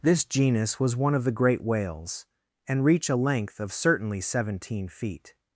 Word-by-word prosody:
This 165 +1 +5
genus 120 -5 +1
was 130 -3 +1
one 140 +3 +2
of 140 -3 +1
the 130 - +2
great 125 0 +2
whales, 95 -7 -4 0.4
and 135 0 0
reach 160 +2 +4
a 135 - +2
length 125 -6 -1
of 105 -2 -6
certainly 110 -12 +1
seventeen 100 -1 -4
feet. 85 - -10
120 Hz, 175 wpm, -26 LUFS, 105-135 Hz, 0.4 s, This